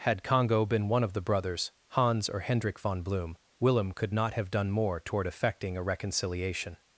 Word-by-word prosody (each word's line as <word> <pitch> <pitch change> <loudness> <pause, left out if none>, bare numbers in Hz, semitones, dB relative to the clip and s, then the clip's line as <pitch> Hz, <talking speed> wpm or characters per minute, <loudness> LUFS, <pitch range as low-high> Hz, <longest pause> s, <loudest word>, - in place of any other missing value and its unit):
Had 110 -6 +1
Congo 120 -5 +4
been 105 -1 +1
one 120 +3 +3
of 105 -5 -1
the 105 - -2
brothers, 95 -2 -1 0.2
Hans 120 -5 +3
or 100 - -4
Hendrik 110 +1 -1
Von 95 -4 -3
Bloom, 90 -3 -4 0.2
Willem 120 -6 +4
could 105 +3 -4
not 110 +1 +1
have 110 -5 -2
done 100 0 0
more 100 -5 0
toward 100 -3 -2
effecting 100 -1 -2
a 90 - -4
reconciliation. 95 -1 -2
100 Hz, 190 wpm, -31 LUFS, 95-115 Hz, 0.2 s, Congo